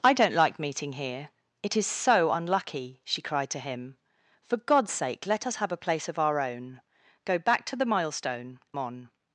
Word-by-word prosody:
'I 255 +2 +10
don't 230 -7 +5
like 160 -1 +5
meeting 145 -2 -4
here 135 +1 -7 0.3
it 205 +2 -1
is 215 - +3
so 225 -7 +4
unlucky!' 165 -7 -2
she - - -1
cried 140 -2 -2
to 145 - -2
him. 130 -1 -9 0.4
'For 240 - -2
God's 250 - +4
sake 130 +3 -3
let 215 +4 0
us 250 - -1
have 205 -3 -2
a - - -4
place 165 -2 -2
of 170 - -7
our 150 -2 +2
own. 125 -1 -5 0.5
Go 185 -2 +2
back 235 +8 +2
to 270 - -5
the 265 0 +1
milestone, 130 - -2 0.2
on.' 125 -2 -7
155 Hz, 195 wpm, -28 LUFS, 130-205 Hz, 0.5 s, I